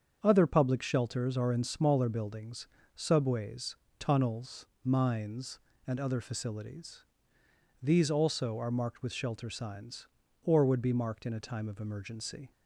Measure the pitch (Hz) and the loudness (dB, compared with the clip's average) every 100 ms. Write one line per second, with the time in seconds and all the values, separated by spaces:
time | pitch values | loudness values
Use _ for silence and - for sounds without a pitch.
0 | _ _ 208 196 160 160 131 127 - 135 | _ _ 6 6 8 6 4 2 0 0
1 | 120 127 123 127 123 120 123 - 151 139 | 0 -2 -2 0 2 0 -2 2 4 4
2 | 123 110 104 107 110 120 - _ _ - | 2 -2 -6 -8 -12 -14 -16 _ _ -14
3 | - 160 131 120 104 120 - - _ _ | 2 2 4 -2 -4 -10 -12 -14 _ _
4 | - 139 127 113 127 - - _ 127 131 | 0 2 2 -2 -10 -16 -20 _ 0 2
5 | 131 113 107 113 131 - _ _ - 127 | 2 -2 -6 -10 -12 -16 _ _ -8 -4
6 | 139 127 - 113 120 107 110 147 - - | -2 -4 -4 -8 -6 -8 -10 -14 -16 -20
7 | _ _ _ _ _ _ _ _ 127 175 | _ _ _ _ _ _ _ _ 2 4
8 | 147 151 156 - 120 110 120 123 120 - | 4 2 2 0 -4 -4 -2 -2 -2 -4
9 | 123 - 127 113 117 - 110 101 117 - | -8 -4 -6 -6 -10 -8 -10 -10 -14 -16
10 | - _ _ _ - 160 135 127 127 120 | -18 _ _ _ 2 4 6 4 2 0
11 | 113 107 120 113 - 117 107 98 104 104 | -2 -4 -6 -6 -6 -6 -6 -6 -6 -8
12 | 95 113 - - 131 _ | -8 -10 -10 -12 -16 _